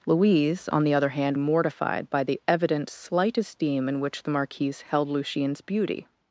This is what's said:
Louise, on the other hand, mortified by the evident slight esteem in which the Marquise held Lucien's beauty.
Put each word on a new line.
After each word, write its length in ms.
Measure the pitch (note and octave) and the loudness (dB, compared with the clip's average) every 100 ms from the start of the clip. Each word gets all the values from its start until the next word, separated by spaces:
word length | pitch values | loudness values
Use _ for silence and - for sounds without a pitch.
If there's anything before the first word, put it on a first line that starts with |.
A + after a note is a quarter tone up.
| - | 2
Louise, 600 | E3 G#3 F3 D3 F3+ - | 4 6 4 2 -2 -2
on 140 | D3+ | 0
the 120 | D3+ | 2
other 140 | C#3+ C#3 | 2 2
hand, 280 | C#3+ C#3 | 0 0
mortified 760 | C#3 C#3+ D#3+ D#3 - - - - | 0 2 2 0 -2 -4 -4 -2
by 140 | C#3+ | -2
the 180 | C#3 C#3 - | -2 -2 0
evident 400 | E3+ E3+ D3+ C#3+ | 2 2 0 -2
slight 480 | - - F3 G3 A#3 | -10 -4 0 0 0
esteem 500 | G#3 - D3+ C#3 C3 | -4 -4 -2 0 -2
in 140 | C#3 | -2
which 220 | C#3+ - | -4 -6
the 80 | - | -4
Marquise 520 | D3 C#3 - C#3 C#3 - | -2 -4 -4 -4 -4 -2
held 200 | D3 C#3+ | -2 0
Lucien's 520 | C#3+ C#3 C#3+ C#3 C#3+ | -2 -4 -2 -2 -4
beauty. 460 | - G#3 G3 - - _ _ | -4 -4 -2 -4 -10 _ _